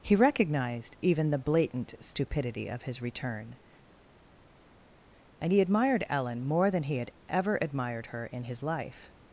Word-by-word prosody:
He 205 - +6
recognized 150 - +3
even 160 -3 +3
the 145 - +2
blatant 135 -5 +1
stupidity 120 -3 -1
of 120 - -8
his 125 -1 -7
return, 120 -2 -6 1.8
and 165 +4 -1
he 200 0 +7
admired 215 +4 +3
Ellen 125 -3 -2
more 170 +8 +3
than 180 -5 0
he 145 -1 -2
had 120 - -5 0.2
ever 190 +3 +1
admired 125 -6 -3
her 115 -1 -7
in 125 -1 -8
his 120 +1 -7
life. 160 +2 -6
140 Hz, 150 wpm, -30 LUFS, 120-175 Hz, 1.8 s, he